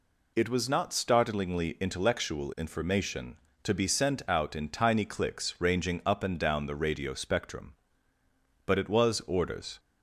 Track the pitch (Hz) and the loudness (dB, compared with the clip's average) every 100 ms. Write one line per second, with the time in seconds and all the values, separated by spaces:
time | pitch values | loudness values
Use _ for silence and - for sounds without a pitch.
0 | _ _ _ - 110 127 117 147 175 - | _ _ _ -2 0 0 0 0 0 -4
1 | - 120 117 104 90 87 82 - 95 90 | 4 4 4 0 0 0 -2 -2 -4 2
2 | 104 120 - 78 71 - 80 - 82 98 | 2 2 -4 -4 -4 -6 -6 -4 0 0
3 | - 69 62 57 _ _ - 92 95 - | 0 -6 -10 -14 _ _ -2 0 2 2
4 | 139 135 - 85 76 78 73 - 117 110 | 0 0 0 0 0 -4 -6 0 2 2
5 | 101 - 92 - - - 87 90 90 87 | 0 -2 -4 -2 -8 0 2 2 0 -2
6 | - 101 95 85 80 76 73 73 78 71 | 0 0 -2 0 0 0 -2 -2 0 0
7 | 67 67 - 90 - - - - _ _ | -4 -8 -2 -2 -2 -14 -14 -20 _ _
8 | _ _ _ _ _ _ - 95 92 110 | _ _ _ _ _ _ 2 2 4 4
9 | 117 107 - 90 82 - - - _ _ | 4 2 0 0 0 -4 -10 -16 _ _